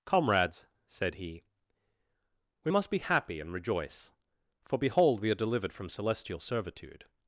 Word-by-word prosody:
"'Comrades,' - - +3 0.2
said - - -3
he, 85 -3 -11 1.2
'we 155 - 0
must 200 +3 +2
be 195 - +1
happy 170 - +1
and 80 +3 -10
rejoice, 90 -1 -4 0.5
for - - -1
behold 135 - +5
we 110 0 +1
are 110 +1 +1
delivered 120 +2 -1
from 95 -3 -10
celestial 110 +5 -3
servitude. - - -6
110 Hz, 140 wpm, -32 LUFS, 90-140 Hz, 1.2 s, behold